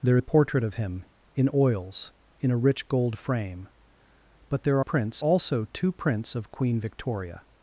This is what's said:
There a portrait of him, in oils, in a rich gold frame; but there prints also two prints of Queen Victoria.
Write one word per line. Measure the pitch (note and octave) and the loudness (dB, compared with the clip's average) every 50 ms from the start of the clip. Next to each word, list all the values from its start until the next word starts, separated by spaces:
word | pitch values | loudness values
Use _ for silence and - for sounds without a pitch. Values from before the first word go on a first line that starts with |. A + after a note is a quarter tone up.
| - | 4
There | B2 B2 | 4 4
a | B2 | 4
portrait | - - - D#3 D3 - - C3 A2+ | 2 4 4 4 4 4 2 -2 -2
of | A2 - | -2 -4
him, | - A2+ F#2 F2+ F#2 - _ _ _ _ _ _ | -4 -6 -4 -6 -8 -10 _ _ _ _ _ _
in | - C3 C#3 - | 0 0 2 4
oils, | C#3 C#3 C3 A#2 F#2+ F2+ F#2+ G2 - - - _ _ _ _ _ _ | 4 4 4 2 0 -4 -8 -12 -14 -14 -14 _ _ _ _ _ _
in | - B2+ | 0 0
a | B2 A#2+ | 0 4
rich | A#2+ C#3 C3+ - - _ | 4 2 2 2 -2 _
gold | C#3 B2+ B2 A#2+ A2 - | 0 0 0 0 -2 -4
frame; | - - C3 A#2 G#2 F#2+ F2+ F2+ F#2+ - _ _ _ _ _ _ _ _ _ _ _ _ _ _ - _ | -4 -4 -2 -2 -2 -6 -8 -12 -14 -16 _ _ _ _ _ _ _ _ _ _ _ _ _ _ -6 _
but | C#3+ C3+ - | -6 -2 0
there | D3 C#3 C#3 | 2 2 2
prints | C3+ - - C#3+ A2 G#2+ - - | 2 2 0 0 0 0 -4 -2
also | C#3+ D3+ F3 F3+ - - C#3+ A#2 G#2+ - - | 2 2 2 2 2 0 -2 -2 -2 -4 -4
two | - - F#3 | -2 -2 -2
prints | F3+ - - D#3 A#2+ G#2+ A2+ - - | -2 0 0 0 0 0 -4 -4 -6
of | B2 G#2+ - | -6 -8 -8
Queen | - - C3+ B2 A#2 A2+ | -6 -2 0 0 0 0
Victoria. | G#2 A2 - - - B2+ A2+ G2+ F#2 E2+ E2+ F2 - _ _ _ | -2 -6 -8 -6 -6 -6 -4 -4 -6 -8 -12 -16 -18 _ _ _